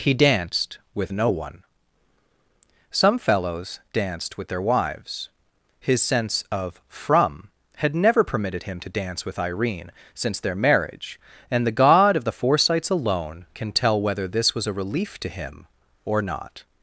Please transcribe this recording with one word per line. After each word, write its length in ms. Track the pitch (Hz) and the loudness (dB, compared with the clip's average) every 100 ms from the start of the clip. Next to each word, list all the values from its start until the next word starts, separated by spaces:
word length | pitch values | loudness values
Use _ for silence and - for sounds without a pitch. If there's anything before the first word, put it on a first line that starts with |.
He 140 | 143 | 2
danced 640 | 127 143 110 87 - - - _ | 4 4 4 -2 -6 -6 -12 _
with 180 | 101 92 | -6 -4
no 180 | 98 117 | 0 0
one. 360 | 87 73 90 _ _ _ _ _ _ _ _ _ _ _ _ _ | 0 -6 -12 _ _ _ _ _ _ _ _ _ _ _ _ _
Some 300 | - 196 240 | 2 2 4
fellows 640 | - 101 90 85 92 - _ | 2 2 0 -6 -8 -14 _
danced 460 | - 98 85 - - | -4 -4 -6 -10 -10
with 100 | 92 | -6
their 140 | 92 | -2
wives; 680 | 98 120 80 - - - - _ _ _ _ _ | 0 2 0 -6 -12 -14 -14 _ _ _ _ _
his 200 | - 127 | 0 2
sense 440 | - 127 110 - - | 2 0 0 -6 -4
of 280 | 101 92 - _ | -4 -4 -8 _
"from" 600 | - - 156 110 73 - _ _ - | -14 4 4 4 -2 -18 _ _ -4
had 180 | 147 160 | -2 4
never 260 | 202 233 | 4 4
permitted 400 | 196 120 101 90 | 2 0 -2 -4
him 160 | - 90 | -6 -8
to 100 | 92 | -6
dance 360 | 104 92 92 | -6 -4 -6
with 160 | 95 92 | -8 -4
Irene 500 | 87 90 117 90 85 - - | -4 0 -2 -2 -12 -20 -20
since 240 | - 120 101 | -6 -4 -2
their 160 | 98 | -4
marriage, 640 | 92 127 123 80 - - - - - _ | 0 4 2 0 -10 -16 -18 -20 -20 _
and 160 | 123 117 | 0 0
the 60 | |
God 420 | 113 135 175 202 | 4 6 8 6
of 80 | 175 | 4
the 80 | 117 | -2
Forsytes 600 | - 123 147 - 165 - | -2 0 2 2 0 0
alone 560 | 185 110 92 78 85 - | 0 0 0 -4 -10 -18
can 180 | - 110 | -8 -4
tell 280 | - 120 107 | 0 2 2
whether 280 | 104 98 92 | 2 0 -2
this 260 | 107 117 | 0 0
was 140 | 117 104 | -2 -4
a 40 | |
relief 460 | 98 95 135 208 - | -4 -4 -2 -4 -6
to 100 | 90 | -8
him 380 | 87 71 - - _ _ _ | -6 -10 -10 -20 _ _ _
or 180 | - 107 | -2 -2
not. 400 | 98 80 - - _ _ | 0 -6 -8 -18 _ _